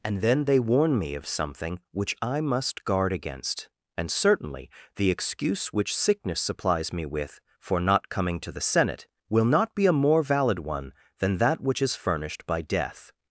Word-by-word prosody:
And 105 -3 -3
then 125 +7 +3
they 140 -1 +5
warn 130 +5 +3
me 75 -9 -3
of 70 - -10
something 80 +4 -4
which 100 +1 -2
I 130 +6 -1
must 135 -4 -1
guard 95 -2 +1
against; 70 -8 -5 0.3
and 85 0 -3
certainly, 75 - +1 0.3
the 100 -2 +3
excuse 90 - -2
which 105 -1 0
sickness 205 0 +1
supplies 85 -4 -1
me 85 -2 -4
with, 75 0 -6 0.2
for 95 -2 -1
not 95 +2 +2
coming 90 -3 -2
to - - -9
the - - -10
senate, - - +2 0.2
will 110 +1 +4
not 220 - +3
be 200 - +2
a 180 - +6
more 150 +2 +4
valid 140 - +2
one 75 -4 -6 0.3
than 95 0 +1
that 160 - +2
which 135 0 -1
is 135 -2 +2
furnished 75 -4 -4
by - - -2
death. - - -4
100 Hz, 185 wpm, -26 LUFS, 85-135 Hz, 0.3 s, a